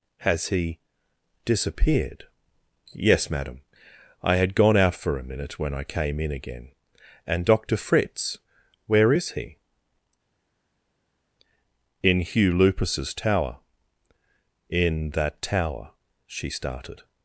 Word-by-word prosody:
'Has 85 Hz, -1 st, 0 dB
he 85 Hz, -4 st, -2 dB, 0.7 s
disappeared?' -, -, 0 dB, 0.7 s
'Yes, -, -, +3 dB
madam. 65 Hz, -2 st, -6 dB, 0.6 s
I 90 Hz, -, +3 dB
had 95 Hz, +1 st, +1 dB
gone 110 Hz, -1 st, +6 dB
out 95 Hz, -2 st, +5 dB
for 70 Hz, -, -3 dB
a 65 Hz, -, -10 dB
minute 65 Hz, +3 st, -10 dB
when 75 Hz, -2 st, -4 dB
I 70 Hz, 0 st, -5 dB
came 75 Hz, +1 st, -4 dB
in 80 Hz, -1 st, -3 dB
again' 65 Hz, -2 st, -10 dB, 0.6 s
'And 85 Hz, +1 st, -1 dB
Doctor 110 Hz, +1 st, +3 dB
Fritz, -, -, 0 dB, 0.5 s
where 110 Hz, +3 st, +6 dB
is 170 Hz, +4 st, +1 dB
he?' -, -, -9 dB, 2.4 s
'In 90 Hz, -1 st, +5 dB
Hugh 90 Hz, 0 st, +2 dB
Lupus's 95 Hz, +1 st, +2 dB
tower.' 85 Hz, -, -1 dB, 1.1 s
'In 80 Hz, -3 st, 0 dB
that 75 Hz, 0 st, -3 dB
tower?' -, -, -3 dB, 0.3 s
She -, -, -7 dB
started. 65 Hz, -1 st, -8 dB
85 Hz, 110 wpm, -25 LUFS, 70-95 Hz, 2.4 s, gone